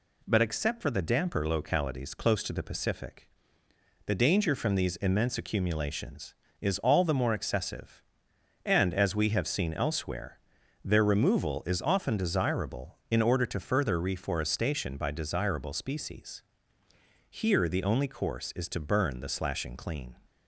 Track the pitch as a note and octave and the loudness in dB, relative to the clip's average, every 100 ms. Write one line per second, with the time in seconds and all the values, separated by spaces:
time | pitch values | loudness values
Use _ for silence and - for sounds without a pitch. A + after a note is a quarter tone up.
0 | _ _ - A2 A2+ - A3 A#3 D#3+ A2 | _ _ 2 2 4 2 -2 0 -2 0
1 | D#2+ B2 F3+ - D#2 D#2+ - D#2+ C#2+ C2 | 2 0 0 0 0 0 0 -2 0 -4
2 | E2 - A#2 G#2+ - F2 - F#2 - F#2+ | -8 0 2 2 0 -6 -6 -4 -4 -4
3 | - - _ _ _ _ _ _ _ _ | -8 -12 _ _ _ _ _ _ _ _
4 | - G2 B2 G3 G3 C#3 A2+ G2 F#2 - | -4 2 4 4 2 0 2 2 2 2
5 | G2 F#2+ B2 - - G#2+ F2+ D#2+ D2 - | 2 2 0 -4 -2 -2 0 0 -2 -4
6 | A#1+ - - _ _ _ G2 F#2+ B2 D3+ | -10 -12 -16 _ _ _ -2 0 2 2
7 | F3 C#3 A#2+ G#2+ - G2 - - - - | 2 2 2 0 -2 -4 -4 -10 -12 -20
8 | _ _ _ _ _ _ - F#3+ F#2 E2+ | _ _ _ _ _ _ -2 2 2 4
9 | G2 G#2 G#2+ G#2 D#2+ - E2+ D#2+ B2+ - | 2 2 2 0 -2 -2 -2 0 -2 -2
10 | - A#1+ A1+ - _ _ _ _ F#2+ G#2+ | -6 -8 -10 -16 _ _ _ _ 2 4
11 | G#2 G2+ C#3+ A3+ F2 C#2 - F2+ C#3 F#3+ | 6 6 4 4 0 -2 -2 -2 0 0
12 | - G#2+ F2 F#2 A#2 D3+ D2 C2 C2 - | 0 -2 0 0 0 -2 -4 -6 -12 -16
13 | _ A2+ A2+ B2+ B2 G2 - C3 C3 E2+ | _ 2 4 4 2 -4 0 0 2 0
14 | F#2 F#2 - E2+ D#2 - A#2+ D3 C#2 C2+ | 0 -2 -2 -2 0 0 -2 -2 -4 -4
15 | D2 D2 D#2 F2 G#2 D#2 D2 C#2+ - D3 | -4 -4 -4 -2 0 -2 -4 -8 -6 -8
16 | - - - - _ _ _ _ _ _ | -8 -12 -14 -18 _ _ _ _ _ _
17 | _ _ _ - A3 F3 E2+ F#2 F#2+ A#2+ | _ _ _ -2 2 4 4 2 2 2
18 | C#3+ - F2 B1+ - - E2+ E2+ D2+ G#2 | 0 -2 -4 -4 -8 -8 -6 -6 0 0
19 | F2 B1+ C#2+ - D2+ C#2+ B1+ B1 - D#2 | 2 -2 -8 -4 -4 -4 -8 -8 -6 -6
20 | B1 - _ _ | -8 -16 _ _